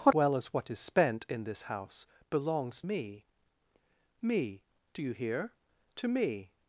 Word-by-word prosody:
What 275 -2 +10
well 145 -2 +6
as 125 - -3
what - - -1
is - - -2
spent 110 0 +5
in 110 - -4
this 110 -2 -3
house 100 -2 -5 0.2
belongs 150 -4 0
me 110 - -4 1.0
me. 125 - +1 0.3
Do 155 - -5
you 125 -3 -1
hear? 125 - -2 0.4
To 245 - -1
me!" 110 - +1
130 Hz, 155 wpm, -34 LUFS, 105-170 Hz, 1.0 s, What